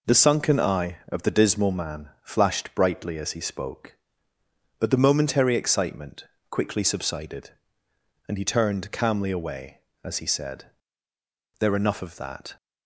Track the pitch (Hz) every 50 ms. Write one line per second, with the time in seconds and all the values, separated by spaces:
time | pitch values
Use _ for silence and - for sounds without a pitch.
0 | _ - 120 - - 147 151 151 - - 143 110 73 95 98 92 87 87 82 -
1 | - - - 78 - 107 85 107 110 104 - 107 104 98 92 92 82 78 76 76
2 | 73 - _ _ _ - - 110 101 95 - - - - _ - 92 92 87 -
3 | - 87 82 78 76 - - 85 - - - - 69 67 67 - - - _ _
4 | _ _ _ _ _ _ _ _ _ _ _ _ _ _ _ _ - 113 127 123
5 | 135 139 143 147 151 143 - 143 131 127 120 113 - - - - 92 85 - 67
6 | 73 69 - - - _ _ _ _ _ - - - - - 107 98 - - 92
7 | - - - 76 78 71 71 69 - - - _ _ _ _ _ _ _ _ _
8 | _ _ _ _ _ - 104 95 98 - - 120 113 104 101 98 90 104 - -
9 | 120 113 107 104 98 95 95 90 82 80 71 67 67 69 - _ _ _ _ _
10 | - 87 85 - 82 78 - - 73 69 67 - - - _ _ _ _ _ _
11 | _ _ _ _ _ _ _ _ _ _ _ _ 107 107 101 101 101 107 98 -
12 | 92 85 - - 69 67 67 - - - - _ _ _ _ _ _